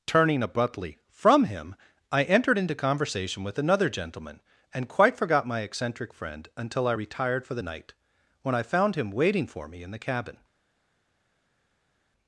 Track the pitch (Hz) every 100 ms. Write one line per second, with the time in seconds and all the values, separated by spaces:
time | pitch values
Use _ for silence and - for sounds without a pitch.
0 | - 160 160 143 107 117 120 - 87 -
1 | _ _ 202 294 180 92 78 95 - _
2 | _ 139 139 202 254 208 185 135 135 143
3 | 151 101 92 - 98 120 151 196 175 101
4 | 82 - 78 - _ _ _ 131 123 -
5 | 202 - - 147 123 117 104 - 120 -
6 | - - 82 76 80 - 117 135 123 113
7 | 104 - 127 127 - 120 90 80 - _
8 | _ _ _ _ 135 123 113 180 202 156
9 | 107 98 175 202 - - 76 87 87 107
10 | - 127 113 - _ _ _ _ _ _
11 | _ _ _ _ _ _ _ _ _ _
12 | _ _